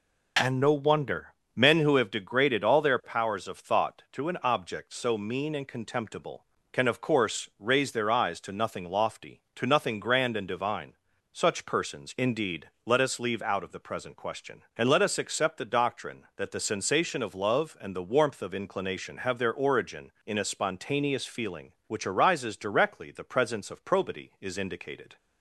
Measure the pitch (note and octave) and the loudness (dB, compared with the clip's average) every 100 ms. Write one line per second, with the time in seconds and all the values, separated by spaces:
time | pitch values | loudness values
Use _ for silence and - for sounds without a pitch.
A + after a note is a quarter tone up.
0 | _ _ _ - B2 C3 C#3+ D3 C#3+ D3+ | _ _ _ 0 2 4 4 4 4 2
1 | A#2+ E2+ - _ _ - C3+ E3 D3 C#3 | 2 -4 -6 _ _ 6 6 8 6 4
2 | G#2+ A2+ F#2 A#2+ C#3 A2 G#2 D3 D3 B2 | 2 -2 -2 2 2 4 6 6 4 0
3 | - A#2 A2+ G2+ F#2+ F2 - G#2+ D#2+ - | 0 -2 0 -2 -6 -14 2 2 2 -4
4 | _ - D3+ F3+ B2+ A2+ F2 E2 - - | _ -6 -6 -2 0 0 -2 -10 -10 -4
5 | B2 A2 G#2 B2+ D3+ D3+ C#3 B2 G#2 B2 | -2 -2 -2 -4 -4 -6 -6 -10 -6 -6
6 | G#2+ F#2 D2+ B1+ _ _ _ - B2 G#2+ | -6 -10 -12 -14 _ _ _ 0 0 0
7 | - D3 G#2 - - _ G#2 C#3 C3+ A#2 | 2 4 4 0 -10 _ 0 2 2 -2
8 | G#2+ A#2+ F#2+ E2+ - G2 A2 G#2 F2 G2 | 2 2 2 -2 -8 -4 -2 -4 -2 0
9 | A2 - D2 A#1+ _ - B2+ D3+ C3+ G#2+ | 0 -2 -20 -20 _ -6 2 2 2 -4
10 | G#2 B2+ B2+ G#2+ F#2 F2+ G2 G2+ C2+ _ | 2 2 2 -2 -4 -4 -2 -4 -8 _
11 | _ _ _ - - - - G2+ F2+ D2+ | _ _ _ 0 0 0 -4 -2 -2 -10
12 | D2 - B2+ A2 G2 D#2+ - _ - B2 | -12 -2 -2 0 -4 -6 -12 _ 0 2
13 | C3 - A#2+ A2+ A2 G2+ E2+ F2 - F2+ | 2 -2 -4 -2 -2 -2 -4 -14 -8 -10
14 | F2 - F2+ D2 - - _ - A#2+ D#3+ | -10 -12 -10 -10 -14 -20 _ -2 2 4
15 | G3 - - - D#3 - A#2 A#2+ A#2+ - | 4 0 -4 0 -2 -2 0 2 2 -2
16 | D2+ C2+ _ - G2 G2 - G2+ - D3 | -14 -14 _ -10 -6 -4 -4 -2 0 0
17 | E3 D#3 G#2+ F#2+ G2+ B2+ D#3+ - G2+ F#2 | 0 -4 -6 -2 0 2 -2 -8 -10 -8
18 | F2+ C3 D3+ - G2 F#2+ G2 G2+ F#2+ F#2+ | 0 2 2 0 -8 -8 -6 -6 -4 -4
19 | - D2 B2 A#2+ A#2+ B2+ C#3 B2+ F2 D2+ | -8 -6 -4 0 -2 0 2 2 -2 -12
20 | C2+ _ - G#2+ G2 - G2+ F#2 - C#3+ | -16 _ -6 -4 -4 -2 -4 -4 -4 -2
21 | C#3+ C3 - - G#2+ E2 C2+ _ _ A2 | -2 -4 -6 -6 -6 -8 -14 _ _ -6
22 | G#2 F#2+ E3+ E3 A#2+ G2+ G#2+ B2 G3+ - | -2 4 4 4 -4 -6 -2 2 2 -2
23 | D2+ - E2 C3 A#2 A2+ - D#2+ - F#3+ | -16 -14 -2 0 0 -2 -8 -14 -2 -2
24 | D#3 D2+ C2 _ G2 F2+ F#2+ F2 - C2 | -2 -10 -14 _ -8 -6 -6 -6 -10 -12
25 | C2+ - _ _ | -16 -20 _ _